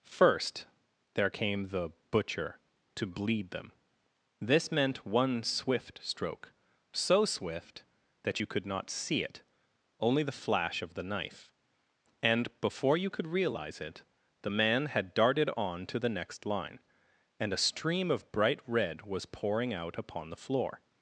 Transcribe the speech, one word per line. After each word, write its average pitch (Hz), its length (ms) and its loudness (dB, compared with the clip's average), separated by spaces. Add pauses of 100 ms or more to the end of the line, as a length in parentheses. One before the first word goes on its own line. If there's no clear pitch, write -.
First - 600 4 (480)
there 101 160 2
came 101 380 -2
the 90 240 -4 (180)
"butcher," - 480 0 (380)
to - 100 -2
bleed 101 460 -4
them; - 200 -10 (680)
this 135 320 2
meant 135 340 0
one 120 380 2
swift - 600 -2
stroke, - 500 -6 (380)
so 202 320 4
swift - 600 -4 (400)
that - 180 -2
you 107 60 0
could 98 200 -2
not 98 240 -4
see - 340 -2
it, - 200 -10 (560)
only 131 240 4
the 139 80 -2
flash 90 500 0
of 85 120 -10
the 90 100 -6
knife; - 500 -6 (680)
and 117 260 2 (140)
before 131 340 2
you 185 140 -2
could 170 180 -6
realize 123 540 -2
it, 78 220 -10 (380)
the - 80 -2
man 110 380 2
had 101 300 -2
darted 139 400 6
on 92 320 -2
to 120 100 -4
the 117 120 0
next - 360 -6
line, 98 320 -2 (640)
and 104 120 0
a 92 60 -2
stream 175 540 0
of 117 200 -2
bright 107 360 4
red 104 340 0
was 98 240 -4
pouring 110 480 -2
out 85 240 -6
upon 82 320 -8
the 95 60 -8
floor. 131 440 -2 (220)